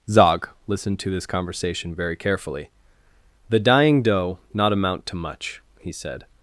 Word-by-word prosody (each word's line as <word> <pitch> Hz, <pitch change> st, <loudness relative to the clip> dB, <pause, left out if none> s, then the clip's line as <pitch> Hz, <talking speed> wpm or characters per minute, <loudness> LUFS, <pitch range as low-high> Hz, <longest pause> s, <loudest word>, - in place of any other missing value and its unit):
Zog -, -, +6 dB, 0.2 s
listened 100 Hz, -1 st, -3 dB
to 95 Hz, -, -4 dB
this 95 Hz, -2 st, -4 dB
conversation 90 Hz, -1 st, -4 dB
very 85 Hz, -1 st, -3 dB
carefully. 95 Hz, +2 st, -4 dB, 0.8 s
"The 110 Hz, -1 st, +4 dB
dying 140 Hz, +6 st, +6 dB
doe 95 Hz, -5 st, 0 dB
not 105 Hz, 0 st, +3 dB
amount 95 Hz, -2 st, -1 dB
to -, -, -6 dB
much," 85 Hz, -2 st, -8 dB, 0.2 s
he -, -, -10 dB
said. -, -, -10 dB
95 Hz, 150 wpm, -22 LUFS, 90-105 Hz, 0.8 s, Zog